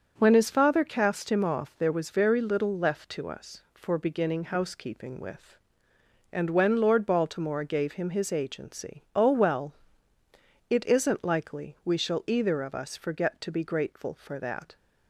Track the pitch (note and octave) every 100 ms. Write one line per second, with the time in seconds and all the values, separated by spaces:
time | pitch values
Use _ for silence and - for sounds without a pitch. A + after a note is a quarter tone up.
0 | _ - A3 A3+ A3 C#4 C#4+ D#4 D4+ -
1 | G#3 - - G#3 F#3 C#3+ D3 _ D#3+ E3
2 | D#3+ G3 G#3 A#3+ A3+ G3+ G#3 F#3+ E3 D3+
3 | - - E2+ - - - _ _ - E3+
4 | E3 D#3+ D#3+ D#3+ E3 F3+ F3+ - B2+ A2
5 | C3 C3 F#2+ - - - _ _ _ _
6 | _ _ _ F3+ E3+ E3+ G3 A3+ G#3+ A3+
7 | G#3 F3 D#3+ - D#3 D3 D3 D3+ D3 -
8 | F3+ G3 G3 D#3+ C3+ - - - - -
9 | _ - A#3 C4+ F#3+ C3 D3 - _ _
10 | _ _ _ _ _ _ _ A#3+ - B3
11 | C4+ - F3 D#3+ - D3 D3 - - E3+
12 | - E3+ - A#3 G#3 D3 C3+ B2+ C#3+ -
13 | - D#3+ E3+ _ - E3 D#3+ D#3+ D3 -
14 | - B2+ - C#3+ B2 - - - _ _